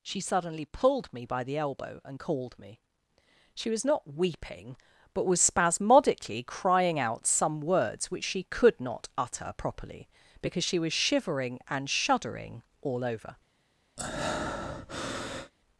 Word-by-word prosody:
She 195 - -5
suddenly 170 -4 -2
pulled 260 - +1
me 120 -1 -10
by 125 +1 -3
the 135 +4 -5
elbow 145 -4 -5
and 135 -1 -14
called 130 - -5
me. 100 +3 -20 0.7
She - - -5
was 225 0 -1
not 275 - 0
weeping, 145 - -5 0.4
but - - -1
was 180 -2 +4
spasmodically 185 - +6
crying 180 +3 +2
out 115 -4 -1
some 155 -1 +4
words 175 +4 0
which 180 - -7
she 190 -1 -2
could 460 - +4
not - - -8
utter - - -4
properly, - - -9 0.3
because 175 - -2
she 180 +2 +1
was 165 -2 -2
shivering 145 - +1
and 140 -1 -4
shuddering 240 - 0 0.2
all 125 -3 -3
over. 115 -4 -6
160 Hz, 135 wpm, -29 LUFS, 130-185 Hz, 0.7 s, spasmodically